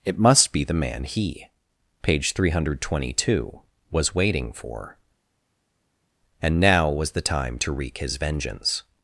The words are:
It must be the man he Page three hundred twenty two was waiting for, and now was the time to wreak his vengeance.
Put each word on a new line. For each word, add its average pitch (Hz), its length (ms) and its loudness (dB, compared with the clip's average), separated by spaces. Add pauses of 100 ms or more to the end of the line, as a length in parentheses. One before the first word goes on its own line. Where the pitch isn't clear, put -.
It 92 140 -2
must 117 340 6
be 73 120 0
the 76 100 -2
man 65 300 -2
he 98 420 -6 (560)
Page 73 320 0
three 92 160 2
hundred 76 320 0
twenty 69 540 -2
two 58 260 -4 (300)
was 80 240 0
waiting 87 360 0
for, - 460 -12 (1400)
and 82 200 2
now 90 280 6
was 76 240 -2
the 85 100 -4
time 64 380 -4
to - 120 -4
wreak 67 260 -6
his 69 180 -6
vengeance. 73 680 -4 (200)